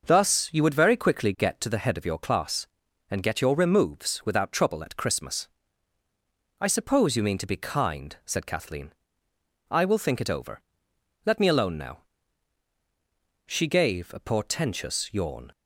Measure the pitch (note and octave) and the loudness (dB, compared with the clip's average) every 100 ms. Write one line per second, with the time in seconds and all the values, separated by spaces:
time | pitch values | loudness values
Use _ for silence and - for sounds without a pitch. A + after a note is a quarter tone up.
0 | - F3 G3+ - - D#3 D#3 D3 F3 A#3+ | 6 4 4 0 0 2 2 4 4 4
1 | - - G#2+ F#2+ F#2+ - A2+ G#2 - E2 | 0 2 -2 0 -2 -2 -4 -2 -2 -2
2 | E2+ D#2+ - A2 D#2 - - _ _ _ | -4 -4 -2 -2 0 -6 -8 _ _ _
3 | _ G2+ G#3+ - B2+ C#3+ F3 G3+ F2+ C#2+ | _ -2 -2 0 2 4 4 4 2 -2
4 | - - - G2+ G2 - F3 D#2 D#2 - | -6 -4 0 0 0 0 0 -2 -10 -6
5 | - - C#2+ - - _ _ _ _ _ | -2 -4 -4 -8 -10 _ _ _ _ _
6 | _ _ _ _ _ _ G3 - - C#4 | _ _ _ _ _ _ -2 -2 2 4
7 | F#3 A2+ G#2 G2 F#2+ G2 - D3 A2 D2 | 4 4 2 0 -2 -4 -2 -2 -2 -2
8 | C#2+ - - - - D#2+ - D2+ C2+ _ | -12 -16 -6 -6 -4 -8 -6 -10 -10 _
9 | _ _ _ _ _ _ _ E3 F#3 A3 | _ _ _ _ _ _ _ 0 2 2
10 | - B2+ A#2 D2 B1 G#1+ _ _ _ _ | 0 -2 -2 -4 -6 -16 _ _ _ _
11 | _ _ - A3 G3 D3 G2 D#2 C2 C2 | _ _ -2 2 4 4 0 -4 -10 -14
12 | _ _ _ _ _ _ _ _ _ _ | _ _ _ _ _ _ _ _ _ _
13 | _ _ _ _ _ - D#3+ F3+ D3 F2+ | _ _ _ _ _ -4 2 4 2 0
14 | E2+ - - A2 - - D3 F2+ C#2+ - | -8 -14 -2 -2 -2 -2 -2 -2 -6 -6
15 | - G2+ E2 A#1+ A#1+ _ | -4 -4 -4 -6 -14 _